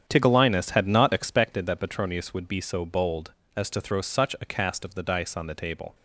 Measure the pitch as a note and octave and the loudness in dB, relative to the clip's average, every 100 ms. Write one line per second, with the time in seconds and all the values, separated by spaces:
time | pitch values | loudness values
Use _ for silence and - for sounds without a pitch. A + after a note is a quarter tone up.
0 | _ D3+ C3 B2 C3 F#2 - A2 G2 A2 | _ 4 6 6 6 2 2 0 4 4
1 | C3 - - B2+ A2+ G2+ F2+ F2 F#2+ - | 4 2 0 0 0 -2 -4 -4 -4 -4
2 | F#2+ F2 - F#2 F2 F#2+ - F#2 E2+ F#2 | -2 -2 -4 -8 -6 -6 -4 -4 -2 -2
3 | F2+ D#2+ D#2+ _ _ - G2+ G#2 - G2 | 0 -2 -8 _ _ -6 -4 -6 -2 -4
4 | - - C3+ - - - F#2 - F2 - | -2 0 0 -2 -8 -2 -2 -4 -10 -8
5 | F2 F2+ E2+ - D#2+ D#2 E2+ D#2+ E2 _ | -4 -2 -4 -8 -8 -8 -8 -8 -12 _